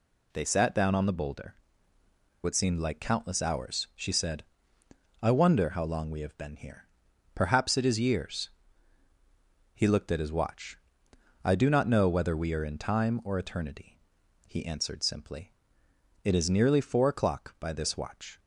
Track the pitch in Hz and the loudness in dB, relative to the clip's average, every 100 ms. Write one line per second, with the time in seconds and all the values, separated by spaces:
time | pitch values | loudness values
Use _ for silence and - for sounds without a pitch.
0 | _ _ _ 80 76 95 113 - 95 95 | _ _ _ -6 0 2 2 4 2 2
1 | 98 85 73 69 - - _ _ _ _ | 0 0 -4 -6 -14 -18 _ _ _ _
2 | _ _ _ _ 87 - 92 85 80 78 | _ _ _ _ -4 0 0 0 -2 -4
3 | - 113 - 90 82 73 - - - - | -2 -2 -2 -4 -2 -2 -4 -8 -10 -10
4 | - 90 85 76 - _ _ _ _ - | -4 -2 -2 -6 -10 _ _ _ _ -20
5 | _ _ 113 127 175 143 80 90 80 80 | _ _ 0 4 6 4 2 -2 -2 -2
6 | 78 78 76 - 73 76 69 - _ _ | -4 -6 -8 -10 -14 -12 -16 -16 _ _
7 | _ _ _ - 90 127 131 - 127 110 | _ _ _ -4 2 2 2 0 2 2
8 | 123 101 - - - _ _ _ _ _ | 0 0 -2 -10 -12 _ _ _ _ _
9 | _ _ _ _ _ _ _ - 104 104 | _ _ _ _ _ _ _ 0 4 4
10 | - 82 78 80 78 - - - _ _ | 2 -2 0 -2 -4 -6 -18 -18 _ _
11 | _ - _ _ 92 92 131 147 120 113 | _ -20 _ _ 0 2 4 4 4 4
12 | 95 87 85 80 82 80 78 73 - 110 | 4 2 0 0 0 -2 -4 -6 -2 0
13 | 110 117 98 95 - 90 76 71 - _ | 0 -2 -2 -4 -4 -6 -6 -10 -18 _
14 | _ _ _ _ _ 82 - 76 - - | _ _ _ _ _ -8 -6 -6 -6 -4
15 | - - - 71 - _ _ _ _ _ | -6 -6 -10 -12 -12 _ _ _ _ _
16 | _ _ 104 90 82 95 123 147 - 120 | _ _ 2 2 4 4 4 4 2 2
17 | 135 - 95 71 - _ 82 78 76 - | 2 2 -2 -2 -12 _ -8 -4 -4 -4
18 | 67 - - - | -8 -12 -18 -18